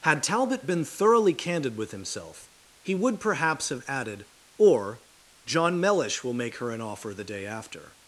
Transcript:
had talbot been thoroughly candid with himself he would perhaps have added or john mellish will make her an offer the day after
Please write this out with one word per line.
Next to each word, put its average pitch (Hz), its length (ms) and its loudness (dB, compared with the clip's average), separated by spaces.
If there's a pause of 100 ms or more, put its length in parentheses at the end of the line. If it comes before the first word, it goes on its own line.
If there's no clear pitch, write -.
had 151 220 2
talbot 247 420 0
been 170 180 0
thoroughly 214 500 4
candid 143 440 -2
with 107 140 -6
himself 92 580 -12 (320)
he 190 140 -2
would 214 240 2
perhaps 160 480 0
have 127 180 -6
added 110 400 -8 (320)
or 117 460 4 (420)
john 165 360 2
mellish 180 420 2
will 123 100 -2
make 120 260 -4
her 120 120 -4
an 113 80 -6
offer 107 340 -8
the 98 120 -10
day 98 200 -8
after 104 520 -12 (100)